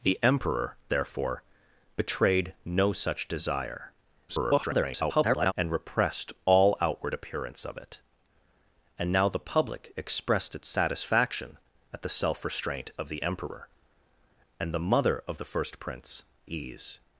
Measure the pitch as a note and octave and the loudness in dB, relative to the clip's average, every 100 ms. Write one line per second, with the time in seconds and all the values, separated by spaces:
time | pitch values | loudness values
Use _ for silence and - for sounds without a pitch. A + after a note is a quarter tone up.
0 | - F#2+ A#2+ C#3 E2 A#1+ A#1+ - _ C#2+ | 2 4 4 4 0 0 -2 -8 _ -2
1 | C2 - C2 B1+ _ _ _ _ _ - | 0 -2 -4 -4 _ _ _ _ _ -4
2 | - - G#2 F#2 F2 - E2+ F2+ G2+ F#2+ | -4 2 4 4 0 -8 -2 2 4 2
3 | - D#2 - D#2+ - C#2+ B1 A#1+ - _ | -2 -2 -4 -2 -2 -2 -4 -8 -12 _
4 | _ _ _ D#2 A#1+ D3 - - C#2+ C2 | _ _ _ -2 2 2 4 0 0 0
5 | D#2 - G#2+ - F#2+ - E2+ D#2+ - - | 0 2 2 2 2 0 0 -2 -2 0
6 | F2 - - - - F#2+ G2 - E2 - | 0 0 -8 -4 4 8 6 4 0 0
7 | D2 - - D#2 B1+ - - - - - | -4 -6 -6 -6 -6 -8 -10 -10 -14 -18
8 | _ _ _ _ _ _ _ _ _ - | _ _ _ _ _ _ _ _ _ -4
9 | F2 F#2+ G2 - - D#3 C#3+ - - - | 2 4 4 0 0 0 0 -6 -10 -12
10 | - - - G#2 - - - - E2 D#2 | -4 -4 2 2 2 -2 0 2 2 0
11 | - A2+ B2 - - - _ _ _ - | 0 2 2 -4 -8 -14 _ _ _ -8
12 | F2+ - F2 - - - - C#2 - - | 0 2 2 0 -2 -4 -4 -6 -8 -10
13 | D2+ D#2 E2 F2+ - - - _ _ _ | -8 -4 -4 -4 -6 -10 -16 _ _ _
14 | _ _ _ _ _ _ F2 E2 F2+ B2 | _ _ _ _ _ _ -4 -2 2 2
15 | A2+ C2 - D#2+ E2+ E2+ D2+ - - B1 | 2 0 -6 -10 -4 -4 -4 -6 -10 -8
16 | - - - _ - E2 B1+ A#1 - - | -6 -8 -10 _ -10 -8 -8 -8 -10 -10
17 | _ | _